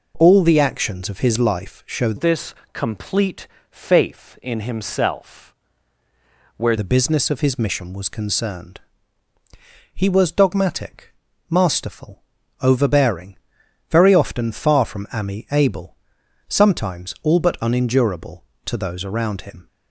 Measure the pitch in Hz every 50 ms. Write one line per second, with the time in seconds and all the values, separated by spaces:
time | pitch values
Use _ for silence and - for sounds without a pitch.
0 | _ _ _ - 165 175 196 202 175 165 160 147 143 - - - - - 95 90
1 | 92 - 98 - - 123 110 117 123 113 95 87 95 - - - _ - - -
2 | 123 113 110 - - 170 165 156 - - - - _ _ _ - 156 117 107 -
3 | - - - 196 202 190 185 - - _ _ _ _ _ _ - - - 185 165
4 | 117 85 - - - - - - - 127 120 110 104 120 117 110 104 - - -
5 | 120 95 76 - - - - - - _ _ _ _ _ _ _ _ _ _ _
6 | _ _ _ _ _ _ _ _ _ _ _ - 117 117 113 101 104 90 127 127
7 | 123 - 156 147 - - 151 - - 143 135 - 113 104 - - 92 87 95 98
8 | 98 - - - 107 104 - - 117 107 95 87 85 90 92 - _ _ _ _
9 | _ _ _ _ _ _ _ _ _ _ - - _ - - - _ _ _ -
10 | 190 196 180 190 190 165 - - 196 185 - 196 196 175 - - 101 - - -
11 | - _ _ _ _ _ _ _ _ _ 160 - 185 165 - - - 104 - -
12 | - - 101 _ _ _ _ _ _ _ _ _ - 131 131 120 143 127 131 143
13 | 135 120 95 82 90 98 - _ _ _ _ _ _ _ _ _ _ _ - 165
14 | 185 196 196 170 135 - - 123 117 113 107 - - 151 151 139 117 - - 104
15 | 101 - - 117 101 98 98 107 - _ 143 147 147 127 98 90 85 - _ _
16 | _ _ _ _ _ _ _ _ _ - - - 208 214 185 - - 95 90 90
17 | 90 - - - - 151 165 175 151 175 143 - 117 117 120 123 123 117 123 131
18 | 123 107 92 82 - 82 85 - _ _ _ _ _ - - 101 98 87 87 90
19 | 95 98 98 113 117 110 104 98 - 101 - 90 87 _ _ _ _ _